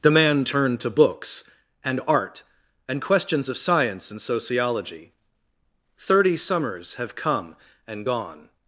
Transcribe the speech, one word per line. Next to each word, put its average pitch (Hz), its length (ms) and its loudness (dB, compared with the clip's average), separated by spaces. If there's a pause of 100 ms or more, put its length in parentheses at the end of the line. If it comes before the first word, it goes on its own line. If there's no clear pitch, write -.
The 151 100 6
man 151 320 4
turned 131 360 0
to 120 100 -2
books 117 540 2 (420)
and 127 220 -4
art 104 340 0 (480)
and 135 140 -6
questions 151 460 0
of 127 80 -4
science 123 520 0
and 104 100 -12
sociology. 117 920 -4 (880)
Thirty 190 380 4
summers 113 580 -2
have 123 180 -8
come 98 420 -4 (320)
and 104 200 -8
gone. 87 440 -6 (180)